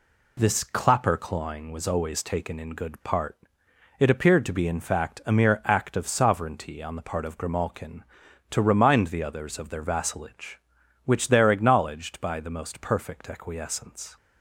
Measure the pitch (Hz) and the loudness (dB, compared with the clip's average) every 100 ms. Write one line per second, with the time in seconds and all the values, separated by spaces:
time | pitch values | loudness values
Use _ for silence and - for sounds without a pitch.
0 | _ _ _ - 110 - - - - 127 | _ _ _ 0 2 2 -4 2 4 4
1 | - 82 - 90 78 76 78 80 87 90 | 2 0 -2 -6 -6 -10 -10 -6 -2 0
2 | 80 76 - 87 - 80 80 80 82 76 | -2 -6 -4 -6 -6 -10 -10 -8 -10 -10
3 | - 90 76 - _ _ _ _ _ _ | -4 -2 -2 -12 _ _ _ _ _ _
4 | 131 131 175 180 - 90 85 85 - 90 | 2 4 4 4 2 -2 0 -2 -2 -2
5 | 82 - - 110 110 107 - 101 - 92 | -2 -6 0 4 4 4 2 0 0 -6
6 | - - 123 92 80 76 - 76 78 82 | -4 2 2 2 -4 -10 -14 -12 -10 -10
7 | - 82 78 - 87 85 85 - 78 82 | -8 -8 -8 -8 -4 -2 -4 -6 -14 -14
8 | _ - - _ _ - 107 104 123 139 | _ -20 -20 _ _ 0 4 6 6 6
9 | 85 82 78 80 76 - 80 80 80 85 | 2 -2 -6 -8 -12 -12 -10 -8 -2 -2
10 | - - - _ - - _ _ _ _ | -4 -8 -16 _ -20 -20 _ _ _ _
11 | - 120 - 120 110 101 120 123 78 78 | 0 0 4 6 6 6 4 4 2 -8
12 | 82 - 87 80 80 82 78 - - 104 | -12 -8 -6 -6 -6 -8 -10 -14 -2 -2
13 | - - - - - 82 76 - - - | -2 -14 -14 -14 -10 -10 -8 -10 -12 -18
14 | - - _ _ | -18 -20 _ _